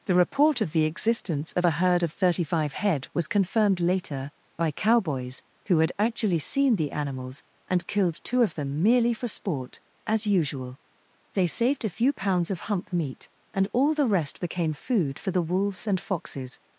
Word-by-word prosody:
The 185 Hz, -, +1 dB
report 275 Hz, -, +4 dB
of 190 Hz, -8 st, 0 dB
the 155 Hz, -1 st, +3 dB
existence 165 Hz, -2 st, -1 dB
of 180 Hz, 0 st, +2 dB
a 175 Hz, -, +5 dB
herd 175 Hz, +2 st, +2 dB
of 165 Hz, -2 st, -1 dB
thirty 180 Hz, -2 st, +2 dB
five 155 Hz, -2 st, -1 dB
head 160 Hz, -7 st, -1 dB
was 170 Hz, -, +1 dB
confirmed 200 Hz, -1 st, +2 dB
later 165 Hz, -6 st, -1 dB, 0.2 s
by 165 Hz, -1 st, 0 dB
cowboys, 150 Hz, -, 0 dB, 0.2 s
who 175 Hz, -5 st, +3 dB
had 160 Hz, -, +3 dB
actually 215 Hz, -5 st, +1 dB
seen 270 Hz, -, +2 dB
the 155 Hz, -4 st, -2 dB
animals, 130 Hz, -3 st, -5 dB, 0.2 s
and 180 Hz, -2 st, 0 dB
killed 185 Hz, -5 st, +1 dB
two 245 Hz, +8 st, +1 dB
of 215 Hz, -, 0 dB
them 145 Hz, +2 st, -3 dB
merely 240 Hz, +1 st, +4 dB
for 240 Hz, +1 st, -3 dB
sport, 145 Hz, -, -4 dB, 0.3 s
as 220 Hz, 0 st, +1 dB
usual. 140 Hz, -9 st, 0 dB, 0.6 s
They 185 Hz, -3 st, +2 dB
saved 240 Hz, -, 0 dB
a 205 Hz, -, -3 dB
few 245 Hz, +5 st, +3 dB
pounds 190 Hz, -7 st, 0 dB
of 185 Hz, -, -3 dB
hump 200 Hz, -4 st, -3 dB
meat, 160 Hz, -7 st, -3 dB, 0.2 s
and 195 Hz, -1 st, +1 dB
all 280 Hz, +5 st, +3 dB
the 295 Hz, -3 st, +1 dB
rest 175 Hz, -10 st, 0 dB
became 170 Hz, -2 st, -1 dB
food 150 Hz, -, -1 dB
for 190 Hz, -, -3 dB
the 180 Hz, -1 st, +1 dB
wolves 190 Hz, +5 st, -1 dB
and 195 Hz, -3 st, +1 dB
foxes. 140 Hz, -8 st, -5 dB
180 Hz, 185 wpm, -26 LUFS, 155-210 Hz, 0.6 s, a